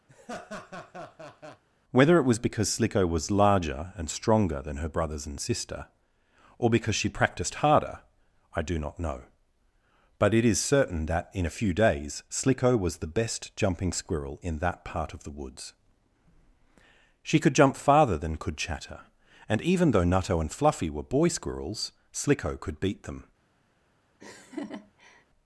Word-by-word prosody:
Whether 140 +8 +7
it 160 - +4
was 120 -4 +3
because 110 -4 -1
Slicko 105 -4 +1
was 85 +3 -3
larger 95 -5 +2
and 80 -3 -9
stronger 100 - +1
than 75 -1 -10
her 85 +3 -6
brothers 75 -2 -5
and 70 -2 -11
sister, - - -5 0.7
or 120 - +3
because 115 -2 +1
she - - +1
practiced - - -1
harder, - - +3 0.5
I - - -3
do 90 -3 -4
not 75 +3 -9
know. 75 -7 -7 1.0
But - - +4
it 115 +1 +4
is 110 -5 +4
certain 90 - +1
that, 85 +2 -3
in 95 -3 -3
a 80 - -6
few 105 -6 -1
days, 75 -10 +1
Slicko 130 -1 +2
was 90 -7 -1
the 80 - -10
best 115 +3 -4
jumping 95 -3 -1
squirrel 70 -2 -5
in 80 -4 -6
that - - -4
part - - -7
of - - -17
the 80 - -12
woods. 70 -3 -13 1.5
She 155 - +2
could 155 0 +3
jump 135 -2 +6
farther 145 +3 +5
than 80 -2 -6
could - - -8
Chatter, - - -7 0.5
and 110 +1 0
even 180 -2 +3
though 95 -7 +3
Nutto 90 -1 +1
and 80 -1 -4
Fluffy 150 - +1
were 75 -1 -8
boy 145 +7 +2
squirrels, 65 - -5 0.2
Slicko 65 - -1
could - - -10
beat - - -4
them. 65 0 -14
95 Hz, 150 wpm, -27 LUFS, 80-120 Hz, 1.5 s, Whether